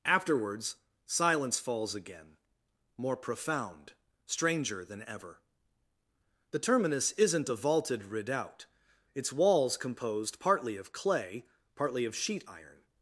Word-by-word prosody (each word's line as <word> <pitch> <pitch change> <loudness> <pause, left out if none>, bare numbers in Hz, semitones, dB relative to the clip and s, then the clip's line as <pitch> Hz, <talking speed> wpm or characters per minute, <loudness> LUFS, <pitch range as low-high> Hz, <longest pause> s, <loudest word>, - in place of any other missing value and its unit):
Afterwards 115 - +2 0.3
silence 160 -8 +3
falls 110 -4 -3
again, 85 -6 -14 0.6
more 130 +1 -2
profound, 120 - -5 0.3
stranger 145 - 0
than 105 +2 -12
ever. 105 -2 -12 1.1
The 155 - -1
terminus 165 - +3
isn't 170 -10 +4
a 125 - +1
vaulted 145 -4 +1
redoubt, 105 +1 -5 0.5
its 135 -1 -2
walls 165 -5 +5
composed 110 -4 -4
partly 150 - +2
of 95 - -13
clay, 125 -11 -2 0.3
partly 125 -4 -1
of 110 0 -6
sheet 190 - -2
iron. 80 -5 -19
125 Hz, 115 wpm, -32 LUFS, 105-160 Hz, 1.1 s, walls